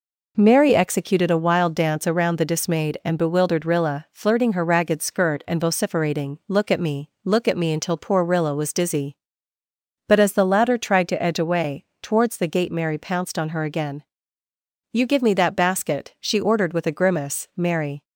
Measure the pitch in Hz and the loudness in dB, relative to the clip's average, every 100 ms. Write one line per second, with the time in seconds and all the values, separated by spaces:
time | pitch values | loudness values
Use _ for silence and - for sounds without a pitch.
0 | _ _ _ - 208 254 294 - 185 - | _ _ _ 4 6 6 6 4 2 -2
1 | - 180 175 165 165 175 175 160 160 151 | 0 0 2 2 2 2 0 0 -2 -2
2 | - 165 170 165 151 165 - 160 156 - | -2 0 0 0 -2 -2 -2 -2 -2 -4
3 | 165 160 165 180 180 165 165 170 160 143 | -4 -2 0 2 2 0 0 0 0 -4
4 | - - 208 226 240 180 165 170 175 156 | -10 -4 0 2 0 0 0 0 0 -2
5 | - - 170 147 - 170 165 - 208 165 | -4 0 0 0 -4 -2 -2 -2 -2 -2
6 | 156 147 139 143 - 196 208 185 170 139 | -2 -2 -6 -10 -2 -2 0 -2 0 -4
7 | 143 _ 185 214 233 175 165 156 - 165 | -8 _ 0 0 0 0 0 -2 -2 -6
8 | - 190 170 180 156 143 151 - 175 151 | 0 0 2 0 0 -2 -2 -2 0 -2
9 | 139 - _ _ _ _ _ _ _ _ | -4 -10 _ _ _ _ _ _ _ _
10 | - 208 202 - 190 196 240 240 - 190 | 2 4 4 2 2 4 2 0 2 0
11 | 175 - 175 165 165 175 151 139 _ _ | 0 -2 -2 -2 0 0 -2 -6 _ _
12 | - 214 240 - 170 180 180 165 160 151 | -2 0 0 -2 -2 -2 -2 -2 -2 -4
13 | - 180 185 - 156 165 156 160 151 143 | -4 -4 -4 -4 -4 -4 -4 -4 -6 -8
14 | _ _ _ _ _ _ _ _ _ 220 | _ _ _ _ _ _ _ _ _ -2
15 | 247 285 233 190 170 - 180 185 - 143 | 0 2 2 2 0 2 0 0 -4 -6
16 | - _ - 214 190 220 175 165 165 147 | -6 _ -4 -2 0 0 0 -2 -4 0
17 | 185 170 139 - - - 175 170 147 143 | 0 0 -4 -10 -10 -4 -2 -2 -4 -8
18 | _ | _